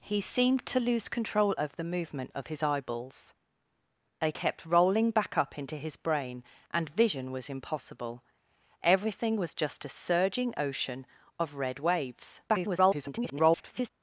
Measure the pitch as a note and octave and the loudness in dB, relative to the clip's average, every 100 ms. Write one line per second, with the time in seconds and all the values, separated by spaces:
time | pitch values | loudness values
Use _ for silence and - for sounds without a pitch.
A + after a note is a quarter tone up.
0 | - G#3 - - B3 C4 - B3+ A#3+ A#3 | -2 -2 0 2 4 2 0 0 2 0
1 | - - A3 G#3+ G#3 F#3+ D3 - E3+ F3+ | -2 -4 -2 2 2 2 -4 -4 -4 -2
2 | E3 C#3+ C3 - - D3+ D3+ C#3+ B2+ A#2+ | -4 -6 -6 -8 -8 -2 0 0 -2 -6
3 | B2+ - - - _ _ _ _ _ _ | -8 -12 -14 -16 _ _ _ _ _ _
4 | _ _ D#3+ - F3 - D#3+ E3+ F#3 G#3 | _ _ -4 0 -2 -2 2 6 6 4
5 | A3+ A3 - - D3 - C#3 D3 D3+ - | 4 2 2 0 0 -4 -8 -6 -6 -4
6 | E3 D3+ B2+ B2 - - _ E3 D#3 E3 | 0 0 -2 -10 -14 -20 _ -4 -2 4
7 | A3+ C#3 C3 C3 B2+ C3+ - D#3 - C3 | 4 4 -4 -6 -4 -8 -4 -4 -4 -6
8 | A#2+ A#2+ _ _ _ _ _ _ E3 F#3 | -6 -8 _ _ _ _ _ _ 4 4
9 | G#3+ - A3+ A3 E3+ - D3+ - D3 - | 2 -2 -2 0 -2 -2 -4 -2 -8 -6
10 | - F3 F#3+ B3 B3 - C#3+ C#3 - B2+ | 0 2 2 0 -2 -2 -2 -2 -4 -6
11 | C3 - _ - D#3+ C#3+ C3 C3 D#3 F3+ | -10 -20 _ -6 -6 -2 -4 0 0 0
12 | C3 - - - _ F#3 F#3 F3+ F#3 D#3 | -2 -6 -8 -8 _ 0 0 4 4 4
13 | C#3+ C#3 A#3+ C#3+ D#3+ E3 - - B3 _ | -4 -4 -4 4 4 4 0 -4 -4 _